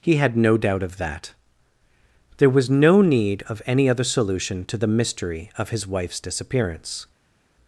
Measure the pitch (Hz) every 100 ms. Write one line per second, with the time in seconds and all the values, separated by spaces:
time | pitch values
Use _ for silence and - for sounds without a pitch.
0 | - 151 139 117 113 110 104 95 92 90
1 | 82 73 - _ _ _ _ _ _ _
2 | _ _ _ - 139 135 123 139 151 196
3 | 190 127 101 101 - 107 - 127 135 123
4 | 123 - 101 95 - 95 92 104 107 110
5 | 117 - 90 82 - - 117 113 98 95
6 | 90 - 90 - 95 131 98 80 - -
7 | - _ _ _ _ _